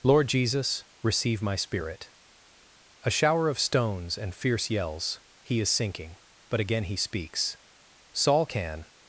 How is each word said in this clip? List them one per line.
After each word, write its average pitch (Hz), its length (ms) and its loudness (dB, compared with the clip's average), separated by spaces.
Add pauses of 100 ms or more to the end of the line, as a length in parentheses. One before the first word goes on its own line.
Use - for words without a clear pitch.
"Lord 139 260 6
Jesus, 127 560 0 (180)
receive 110 400 0
my 101 120 0
spirit." 82 540 -6 (920)
A 120 80 2
shower 160 380 4
of 135 100 -2
stones 101 580 0
and 98 160 -6
fierce 120 380 0
yells; 85 480 -2 (240)
he 120 160 0
is 107 100 0
sinking, 87 480 -4 (320)
but 113 100 0
again 110 260 0
he 95 100 -4
speaks. - 600 -4 (560)
Saul 147 360 2
can 80 440 -6 (180)